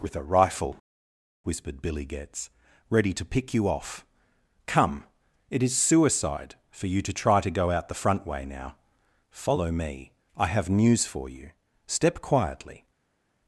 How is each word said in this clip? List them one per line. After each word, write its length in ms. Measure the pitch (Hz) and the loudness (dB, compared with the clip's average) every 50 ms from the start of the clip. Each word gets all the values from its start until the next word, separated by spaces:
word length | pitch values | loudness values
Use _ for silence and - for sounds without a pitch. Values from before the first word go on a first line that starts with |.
"With 140 | 95 - - | -8 -6 -8
a 80 | 78 69 | -8 -4
rifle!" 560 | 76 92 92 95 87 - - 82 67 69 - _ _ _ _ _ _ _ _ _ _ _ _ _ | 4 6 6 6 6 4 -4 -6 -6 -6 -10 _ _ _ _ _ _ _ _ _ _ _ _ _
whispered 380 | 87 82 - _ - 71 67 | -6 -6 -4 _ -10 -10 -6
Billy 240 | - 85 78 73 71 | -6 -6 -4 -4 -8
Getz. 440 | 69 - 71 71 - - - - - _ _ _ _ _ _ _ _ | -8 -10 -10 -10 -12 -12 -14 -14 -14 _ _ _ _ _ _ _ _
"Ready 240 | 110 110 104 98 87 | 2 4 4 4 0
to 100 | - 85 | -2 -6
pick 300 | - - 135 127 - - | -2 -2 -2 -2 0 0
you 140 | 113 101 | 0 2
off. 360 | 95 78 71 - - - - - _ _ _ _ _ _ _ _ _ _ _ _ | 2 0 -2 -6 -12 -16 -16 -18 _ _ _ _ _ _ _ _ _ _ _ _
Come! 400 | - - 165 123 82 71 71 - _ _ _ _ _ _ _ _ _ | 0 2 2 2 2 0 -6 -12 _ _ _ _ _ _ _ _ _
It 100 | - 127 | -2 0
is 140 | 127 123 123 | 0 0 0
suicide 800 | - - - 165 165 160 135 - - - 78 71 71 69 67 - _ _ _ | 0 2 4 6 6 6 4 2 0 -2 -4 -4 -6 -10 -14 -20 _ _ _
for 160 | - - - | -12 -6 -4
you 140 | 95 92 98 | 0 0 0
to 120 | 95 - | 0 -2
try 280 | 92 - - 117 104 101 | -8 0 2 4 4 4
to 100 | 92 101 | 2 0
go 200 | 82 95 90 87 | 0 0 0 2
out 180 | 87 85 - - | 0 -2 -2 -6
the 140 | - - | -12 -2
front 220 | - 107 98 98 - | 0 0 0 0 -2
way 200 | 85 73 69 67 | -8 -8 -8 -8
now. 320 | 69 69 65 65 65 - _ _ _ _ _ _ _ _ _ _ _ | -10 -10 -10 -12 -14 -14 _ _ _ _ _ _ _ _ _ _ _
Follow 440 | _ - - 123 139 92 87 82 | _ -8 -2 -2 0 0 0 0
me; 400 | 82 85 82 76 69 67 67 - _ _ _ _ _ | 0 -2 -2 -4 -8 -10 -14 -20 _ _ _ _ _
I 100 | - 101 | -2 -2
have 220 | 87 92 113 85 87 | 0 0 -2 0 2
news 360 | 95 101 113 117 120 107 - | 2 6 6 6 6 4 2
for 240 | - - 71 65 65 | -4 -6 -10 -10 -10
you. 220 | 65 65 69 73 _ _ _ _ _ _ _ | -12 -16 -18 -20 _ _ _ _ _ _ _
Step 360 | - - - - 170 - - | -8 -2 0 0 0 0 -2
quietly!" 640 | - - 151 131 101 76 67 - - - - - _ _ _ _ _ _ _ _ _ _ _ _ _ | -2 0 2 2 2 0 -6 -10 -14 -20 -20 -20 _ _ _ _ _ _ _ _ _ _ _ _ _